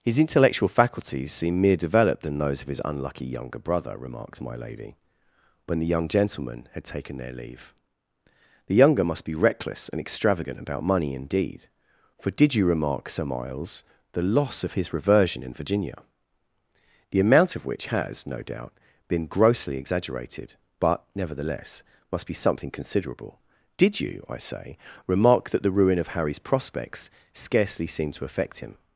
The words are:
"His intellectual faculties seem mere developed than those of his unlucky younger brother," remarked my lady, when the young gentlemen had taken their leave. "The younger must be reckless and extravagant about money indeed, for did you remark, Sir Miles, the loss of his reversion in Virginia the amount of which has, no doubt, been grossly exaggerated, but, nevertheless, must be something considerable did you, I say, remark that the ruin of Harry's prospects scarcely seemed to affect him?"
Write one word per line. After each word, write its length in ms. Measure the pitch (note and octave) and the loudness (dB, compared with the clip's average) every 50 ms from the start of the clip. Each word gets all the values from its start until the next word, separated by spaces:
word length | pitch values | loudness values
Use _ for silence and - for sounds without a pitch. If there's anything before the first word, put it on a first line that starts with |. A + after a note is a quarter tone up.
| _ | _
"His 160 | A#2+ A2+ C#3 | 2 4 4
intellectual 480 | D#3 D#3 - C#3+ C3+ - - - G2+ | 4 4 6 6 6 6 4 2 -2
faculties 640 | F#2 - - A#2+ A#2 - - - - - C2+ C2+ D2 | 2 4 4 4 4 2 -8 -8 -6 -6 -6 -4 -2
seem 300 | - - D#2 E2+ F2+ F2+ | -2 0 0 0 2 4
mere 160 | F#2+ G2 F#2+ | 4 4 4
developed 460 | D#2+ F2 D#2 F2 A2 A2+ F#2 - - - | 4 2 2 4 4 4 4 2 -2 -4
than 160 | D#2 D2 D2 | -6 -4 -2
those 220 | D2 C#2+ C#2 C#2 | -2 -2 -2 -4
of 60 | - | -6
his 140 | C2+ C#2 C#2 - | -8 -8 -6 -6
unlucky 420 | - D2 C#2 C2+ C2+ - - C2 | -6 -6 -6 -8 -8 -8 -10 -10
younger 340 | B1+ B1+ A#1 A#1+ B1 A#1 A1+ | -8 -8 -10 -10 -12 -14 -10
brother," 380 | - - F2 F2 C#2+ A1 G1+ | -4 -2 -2 -2 -4 -6 -12
remarked 440 | G1+ B1+ B1 A#1+ A1+ A1 - - - | -12 -12 -12 -12 -12 -14 -14 -14 -12
my 140 | B1+ A#1 A#1 | -10 -10 -10
lady, 400 | A#1 A#1 A1+ A1 A1 G#1+ A1 - _ _ _ _ _ _ _ _ _ _ _ _ _ _ | -10 -12 -12 -12 -12 -14 -16 -16 _ _ _ _ _ _ _ _ _ _ _ _ _ _
when 140 | - E2+ E2 | -4 -2 0
the 60 | E2 | 2
young 220 | E2 E2+ E2 E2 | 2 2 0 0
gentlemen 640 | D#2+ - G#2 G#2 G2+ - - C#2 A#1+ A#1 A#1 A#1+ - | 2 2 2 2 2 -2 -6 -6 -8 -10 -12 -16 -14
had 140 | - D#2+ - | -14 -10 -10
taken 320 | - - D2+ - - C#2+ | -8 -8 -8 -10 -8 -10
their 160 | C2 B1 B1+ B1+ | -10 -10 -10 -10
leave. 400 | B1 A#1+ A1+ B1 B1 - - _ _ _ _ _ _ _ _ _ _ _ _ _ _ _ _ _ _ _ | -12 -12 -12 -14 -16 -20 -20 _ _ _ _ _ _ _ _ _ _ _ _ _ _ _ _ _ _ _
"The 80 | - G2 | 2 6
younger 280 | A2 C3+ D#3 D3 G#2+ | 8 8 8 6 4
must 220 | F#2 E2+ D#2+ - - | 2 0 -2 -4 -4
be 100 | - D#2 | -4 0
reckless 540 | D#2 F#2+ A2+ - _ - - G#1 - - - | 2 2 2 2 _ -8 -8 -6 -6 -6 -6
and 120 | - D2+ | -6 -6
extravagant 600 | D#2 - - - - G#2+ G2 E2+ D#2 C#2 B1+ A#1 | -4 -4 -2 0 2 2 2 0 -2 -8 -8 -10
about 240 | - C#2+ C#2+ - - | -8 -8 -6 -4 0
money 300 | F2+ F#2+ F#2 D#2+ C#2+ C2+ | 2 2 2 0 -2 -4
indeed, 520 | C2 C2+ C#2+ F#2 F#2+ F2 A1 G1+ G1+ - _ _ _ _ _ _ _ _ _ _ _ | -6 -6 -2 -2 -2 -2 -2 -8 -14 -20 _ _ _ _ _ _ _ _ _ _ _
for 100 | - G#2 | -6 -6
did 240 | F#2+ - D3 D3 C3 | 4 4 4 4 4
you 100 | A2+ F#2+ | 2 4
remark, 440 | F2 E2+ D#2+ D2+ D2 C#2 - - - | 4 2 2 0 -2 -2 -4 -4 -4
Sir 160 | - - D#2+ | -2 -2 -2
Miles, 580 | C#2+ C2 B1 B1 C2 C2 C2+ D#2+ - - - _ _ _ _ _ _ | -2 -4 -6 -6 -8 -8 -8 -6 -6 -6 -8 _ _ _ _ _ _
the 100 | _ F2+ | _ -2
loss 400 | F2 F#2+ A2 C#3 C#3+ B2+ - - | 0 2 2 2 0 0 -2 -2
of 120 | - F2 - | -2 -2 -2
his 200 | G2 F2 - - | -4 -4 -2 -4
reversion 480 | D#2 C#2+ G2 G#2 G#2+ F#2+ E2+ - B1 | -2 4 6 6 6 6 4 0 -6
in 120 | C2 B1+ A#1 | -8 -10 -10
Virginia 420 | - D2 C#2+ G2 G#2 F#2 B1+ - - - _ _ _ _ _ _ _ _ _ _ _ _ _ _ _ _ _ _ _ _ _ | -8 -4 -2 -2 -2 -2 -4 -8 -12 -20 _ _ _ _ _ _ _ _ _ _ _ _ _ _ _ _ _ _ _ _ _
the 100 | - F#2+ | 2 2
amount 360 | F#2+ G#2+ C3 D3+ F#3 F3 - | 4 6 6 6 6 4 -2
of 80 | E2 - | -6 -6
which 220 | C2 A1 - - | -6 -6 -6 -4
has, 400 | - - G2+ B1 G1+ - - - | -4 -2 -2 -2 -4 -6 -8 -6
no 160 | - C2 A1+ | -6 -8 -8
doubt, 360 | G#1+ - A1 A1 A#1+ - _ _ _ _ _ _ _ _ | -8 -10 -10 -10 -10 -14 _ _ _ _ _ _ _ _
been 180 | F2 E2 E2 | -2 -2 -2
grossly 520 | D#2 - F#2+ G#2+ A#2 A#2 - - D2 C#2 C2 | -4 2 4 6 6 6 2 -2 -4 -4 -6
exaggerated, 800 | C#2 - F2+ F2+ - - B1+ B1 B1 - - - - - - _ _ _ _ _ | -4 -2 -4 -4 -2 -4 -8 -8 -8 -10 -12 -12 -12 -14 -18 _ _ _ _ _
but, 280 | F2 E2 E2+ - _ _ _ | 2 2 2 0 _ _ _
nevertheless, 680 | G2+ F#2+ D#2 D2+ C2+ C#2+ D#2+ C#2+ G#1 - - - - _ _ _ _ _ _ | -6 -6 -4 -4 -4 -4 -4 -4 -6 -6 -8 -10 -10 _ _ _ _ _ _
must 160 | - F2 - | -6 -6 -4
be 60 | - E2+ | -4 -2
something 360 | - - G2 D2 - - C#2 | 2 2 2 0 0 -6 -10
considerable 720 | - - C2+ - - G2+ F#2 B1+ A#1+ - G#1 G1+ - _ _ _ _ _ _ _ _ | -8 -6 -6 0 0 0 -2 -2 -10 -10 -14 -16 -16 _ _ _ _ _ _ _ _
did 240 | - F3 G#3 G#3 - | 2 2 4 4 -2
you, 240 | - G1+ - G1+ - - | -4 -4 -6 -10 -10 -10
I 100 | A#1+ - | -8 -6
say, 380 | - - - G1+ G1+ - - _ - - - - _ | -4 -6 -6 -6 -10 -14 -16 _ -20 -20 -20 -12 _
remark 440 | - - G2 A2 A#2+ B2 G2 - - | 0 2 6 8 6 6 6 2 -2
that 120 | - - - | -4 0 0
the 80 | G2 | 2
ruin 280 | F#2 G2+ G2 F#2 F#2 F2 | 4 6 6 6 4 2
of 100 | E2 - | 0 -2
Harry's 340 | - F2 D#2+ D2+ C#2+ - _ | -4 -4 -2 -2 -4 -6 _
prospects 680 | - C3+ C3 - - - C2 A#1 - - - - - _ _ _ _ _ | 0 0 0 0 -2 -4 -6 -8 -6 -6 -8 -8 -8 _ _ _ _ _
scarcely 540 | - - - - A2+ G#2 F#2+ - - E2+ | -4 -2 2 2 2 2 2 -2 -4 -4
seemed 280 | E2+ - - D#2+ D2 C2+ | -4 -2 -2 -2 -4 -4
to 100 | - C#2+ | -8 -10
affect 340 | C2 - - E2+ - - - | -6 -4 -4 -4 -4 -6 -12
him?" 180 | - G#1+ - _ _ _ _ | -12 -14 -16 _ _ _ _